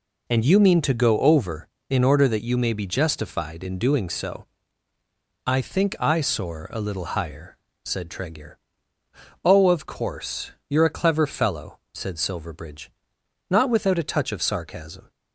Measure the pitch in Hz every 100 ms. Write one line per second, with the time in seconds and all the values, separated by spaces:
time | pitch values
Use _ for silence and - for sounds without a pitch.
0 | _ _ _ 117 117 196 202 175 147 120
1 | 117 110 139 160 92 76 - _ _ 131
2 | 127 139 135 110 113 123 120 104 98 127
3 | 156 - 104 - 80 82 92 92 123 143
4 | 90 - 92 - - _ _ _ _ _
5 | _ _ _ _ - 131 - 190 196 -
6 | 123 165 143 - 90 80 - 113 104 95
7 | 85 107 82 73 87 _ _ _ - 95
8 | 85 - 87 78 76 - _ _ _ _
9 | _ - - _ 170 196 185 175 - -
10 | 110 71 - - - - _ 147 160 -
11 | 170 156 156 - 110 78 78 - _ -
12 | 98 82 - 90 82 80 80 71 - _
13 | _ _ _ _ _ 190 262 233 196 170
14 | 160 156 - 95 - 98 85 85 80 -
15 | - _ _